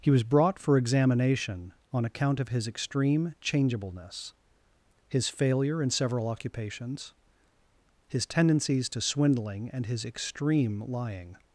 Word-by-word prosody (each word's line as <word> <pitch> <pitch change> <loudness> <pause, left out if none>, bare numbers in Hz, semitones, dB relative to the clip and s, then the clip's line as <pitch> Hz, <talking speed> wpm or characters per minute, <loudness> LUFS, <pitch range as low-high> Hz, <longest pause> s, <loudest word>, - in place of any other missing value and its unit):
He - - +2
was 130 -4 +6
brought 150 - +4
for 145 -2 +4
examination 125 -7 +2 0.2
on 125 -2 0
account 135 +5 -1
of 135 -4 -3
his 120 -2 -2
extreme 145 +7 0
changeableness, 100 - -2 0.8
his 130 -3 +1
failure 140 +3 +1
in 130 - +1
several 125 -3 0
occupations, 115 +3 -8 0.9
his 130 - -2
tendencies 150 -6 +2
to 115 - -7
swindling 120 -5 +1
and 125 -3 -5
his 120 -1 -4
extreme 125 -4 -1
lying. 105 -8 -8
125 Hz, 125 wpm, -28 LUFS, 115-140 Hz, 0.9 s, was